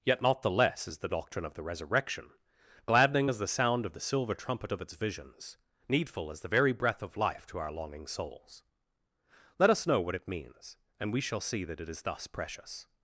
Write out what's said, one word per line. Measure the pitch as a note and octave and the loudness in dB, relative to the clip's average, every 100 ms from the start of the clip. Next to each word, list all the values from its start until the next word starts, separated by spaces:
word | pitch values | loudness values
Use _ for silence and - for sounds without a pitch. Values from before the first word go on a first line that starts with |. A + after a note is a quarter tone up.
Yet | - B2+ | 2 2
not | B2 C3 | 2 4
the | G#2+ | 2
less | F#2 A#2+ - - | 4 4 2 -10
is | D#2 | -8
the | E2+ | -4
doctrine | E2+ - - | -4 -4 -6
of | D#2+ | -6
the | - | -8
Resurrection | D#2+ E2+ D2+ A#2+ - - A#1+ _ _ _ _ - - | -8 -8 0 0 0 -10 -12 _ _ _ _ -14 4
gladdening | A#2 C#3 C#3+ C#3 | 6 8 6 2
as | A2+ | 2
the | G2 | -2
sound | - B2 A#2+ G2+ | 2 2 2 0
of | |
the | - | -6
silver | - C3+ A#2 | -2 0 0
trumpet | G2 - B2 - | -4 -4 -6 -4
of | F#2+ | -6
its | - | -6
visions, | - G#2+ E2 C2+ - - - _ _ - | -4 -4 -4 -14 -16 -16 -16 _ _ 0
needful | C#3+ E3 - D#2 | 0 0 -6 -8
as | D#2 | -8
the | - | 0
very | A2+ C#3 | 4 4
breath | B2 A#2+ - | 2 -2 -2
of | G2 G#2 | -8 0
life | G#2 - - | 0 0 -10
to | F2 | -6
our | D2+ | -6
longing | D#2 D#2 D2 D#2 | -6 -8 -10 -10
souls. | - D#2 - _ - _ _ _ _ _ _ _ - _ - | -6 -8 -10 _ -20 _ _ _ _ _ _ _ -20 _ 4
Let | G3 | 6
us | A3 E3 | 6 4
know | B2 | 2
what | F2 F2+ | 2 -4
it | - | -4
means, | F2 B1 - - - _ _ | -6 -6 -18 -20 -20 _ _
and | G#2+ | -2
we | A#2+ | -2
shall | - G#2+ | -2 -4
see | - A2 E2 | -2 -4 -4
that | D#2+ | -6
it | E2 | -8
is | D#2+ | -6
thus | F#2+ D#2+ - | -6 -8 -10
precious. | - E2 - - - - _ | -8 -8 -10 -14 -16 -16 _